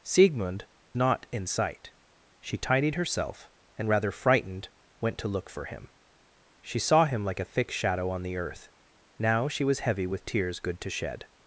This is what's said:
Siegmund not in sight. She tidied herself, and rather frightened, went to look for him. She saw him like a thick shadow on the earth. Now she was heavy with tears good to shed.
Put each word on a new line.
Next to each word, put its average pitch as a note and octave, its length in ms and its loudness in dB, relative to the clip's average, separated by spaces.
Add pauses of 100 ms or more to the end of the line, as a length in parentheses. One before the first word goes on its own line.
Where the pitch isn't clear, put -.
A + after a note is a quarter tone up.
Siegmund A2+ 600 4 (300)
not B2+ 360 2
in G2+ 140 -4
sight. - 460 -4 (480)
She - 180 -6
tidied C#3+ 380 2
herself, - 540 -6 (280)
and A#2 100 -2
rather G#2+ 240 2
frightened, G2 580 0 (300)
went A2+ 180 -2
to A2 100 -6
look G2 200 -2
for - 180 -10
him. - 240 -12 (720)
She - 180 -6
saw D#3+ 280 6
him A#2+ 180 -2
like F#2+ 160 -2
a F2+ 40 -4
thick - 260 -2
shadow F#2 400 0
on F#2 140 -4
the F2+ 120 -4
earth. - 340 -6 (480)
Now A2+ 300 2
she D3 160 -2
was C3+ 160 2
heavy G2 260 0
with F#2 200 -4
tears F2+ 340 0
good F2 220 -4
to G2 80 -6
shed. B1+ 360 -6 (200)